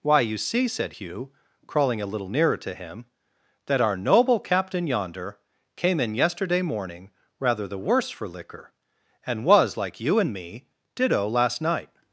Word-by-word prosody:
'Why, 150 0 +5
you 110 -3 -2
see,' 245 - +1
said 245 - -4
Hugh, 110 +7 -10 0.4
crawling 130 -7 +1
a 100 - -4
little 100 -2 -6
nearer 155 +10 +2
to 95 - -8
him, 95 +6 -12 0.6
'that 135 -2 +1
our 105 -4 +2
noble 240 - +5
captain 185 -2 0
yonder, 100 - -4 0.4
came 175 -2 +1
in 110 -4 -1
yesterday 175 - +1
morning 95 - -6 0.3
rather 120 -6 0
the 100 0 -7
worse 95 - +1
for - - -8
liquor, - - -14 0.6
and - - -3
was - - +6
like - - -5
you - - +3
and - - +1
me 95 +7 -11 0.3
ditto 250 - +2
last 120 +3 +1
night. 165 +2 -1
120 Hz, 170 wpm, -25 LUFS, -, 0.6 s, was